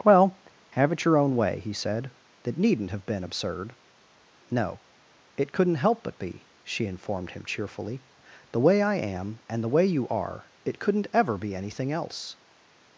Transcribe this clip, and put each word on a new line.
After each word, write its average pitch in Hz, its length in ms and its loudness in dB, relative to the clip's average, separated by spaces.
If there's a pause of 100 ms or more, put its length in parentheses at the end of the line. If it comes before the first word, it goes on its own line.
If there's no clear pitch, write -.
"Well, 190 340 8 (340)
have 139 200 2
it 165 140 -4
your 160 120 6
own 139 180 4
way," 95 240 2
he 101 140 -8
said. 113 380 -4 (320)
"That 120 140 -4
needn't 147 340 2
have 104 140 -8
been 101 180 -4
absurd." 90 520 -8 (760)
"No, 101 300 -2 (580)
it 135 140 -2
couldn't 180 240 2
help 214 280 0
but - 160 -10
be!" 92 300 -10 (160)
she - 220 -4
informed 92 460 -8
him 98 120 -14
cheerfully. 104 580 -8 (500)
"The 117 80 0
way 185 220 6
I 202 140 0
am 101 520 -6
and 113 140 -4
the 113 60 -2
way 151 160 4
you 160 240 0
are, 92 420 -6 (140)
it 127 140 -6
couldn't 202 340 -2
ever 160 260 2
be 98 160 -6
anything 107 380 -6
else. - 460 -8 (600)